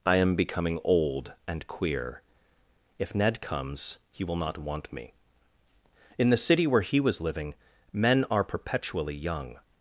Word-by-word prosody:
"I 90 -1 +6
am 95 0 +4
becoming 85 -1 -1
old 75 -7 +1
and 80 -3 -6
queer. - - -4 0.8
If - - -5
Ned 110 +2 +2
comes 70 +1 -4
he 95 - -6
will 85 -2 -4
not 80 -2 -3
want 75 0 -7
me. - - -12 1.1
In 125 -1 +5
the 120 - +7
city 170 +7 +6
where 130 - +5
he 140 - +2
was 130 -11 +2
living 75 -2 -5 0.4
men 125 +6 +4
are 105 -2 +4
perpetually 75 -5 -4
young. 75 -5 -6
85 Hz, 155 wpm, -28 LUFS, 75-105 Hz, 1.1 s, the